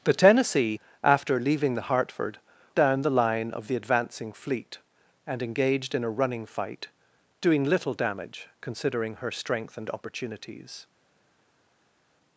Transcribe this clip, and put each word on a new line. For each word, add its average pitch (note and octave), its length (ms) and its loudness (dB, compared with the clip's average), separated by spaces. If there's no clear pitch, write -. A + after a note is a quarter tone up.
The D#3 100 2
Tennessee, D#3+ 640 6
after C#3 360 4
leaving C3+ 360 0
the A2 80 -4
Hartford, B2 560 -2
down C3+ 280 4
the D3+ 80 0
line A2+ 420 0
of A2 160 -10
the C3 80 -2
advancing A#2 560 -2
fleet - 480 -8
and B2+ 160 -6
engaged C3 520 0
in B2 120 -2
a A2+ 40 -2
running A#2 360 -2
fight, G#2+ 420 -8
doing D3+ 240 4
little D#3 280 0
damage, G2+ 540 -6
considering A#2 540 -4
her A#2 160 -8
strength A2+ 440 -6
and A2 140 -8
opportunities. - 960 -12